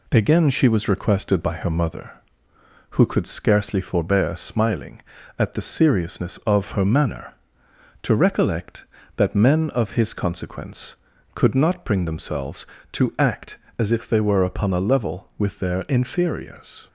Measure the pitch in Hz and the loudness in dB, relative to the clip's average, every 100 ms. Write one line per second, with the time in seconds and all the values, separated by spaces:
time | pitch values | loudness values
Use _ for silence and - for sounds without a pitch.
0 | _ 120 110 165 156 - 127 110 - 95 | _ 2 4 4 4 4 2 4 2 0
1 | - 117 - 90 85 82 87 82 82 - | 2 0 2 0 0 -4 -2 0 -2 -4
2 | - - _ _ _ _ _ _ _ - | -16 -20 _ _ _ _ _ _ _ 2
3 | 120 - 87 - - 104 - 95 - 87 | 2 2 -4 -2 2 2 2 -4 -2 -4
4 | 85 98 82 87 - 110 113 82 - 57 | 0 0 0 -4 -4 0 0 -2 -8 -16
5 | _ - - - 107 - - - 160 104 | _ -20 -20 -4 -2 -2 -4 2 4 4
6 | 85 - 87 - - 104 95 98 95 131 | -2 -6 -6 -4 0 0 0 0 2 2
7 | 135 60 - _ _ _ _ _ - _ | 0 -4 -14 _ _ _ _ _ -20 _
8 | - 110 190 - 135 85 - - - - | -2 2 2 2 0 -2 -6 -20 -20 -20
9 | - - 98 101 120 156 160 123 110 - | -20 -2 0 4 4 4 0 -2 -2 0
10 | 110 - 90 85 - - - - - - | -2 -2 -4 -4 -10 -10 -12 -10 -10 -12
11 | _ _ _ - 120 127 156 185 - 101 | _ _ _ 0 2 2 0 -2 -2 -2
12 | 85 80 - 73 67 - - - _ - | 0 -4 -4 -4 -6 -8 -14 -20 _ -2
13 | 123 - 139 - - - _ - 104 113 | -2 2 0 0 -14 -18 _ -4 0 0
14 | - 113 104 101 92 - 101 90 98 131 | 2 0 2 2 2 0 0 0 2 0
15 | 101 90 _ - 101 - 92 90 - 131 | 0 -8 _ -4 -4 -2 -4 -2 0 -2
16 | 127 - 175 82 - - - - - | 0 -2 -2 -4 -8 -16 -18 -18 -18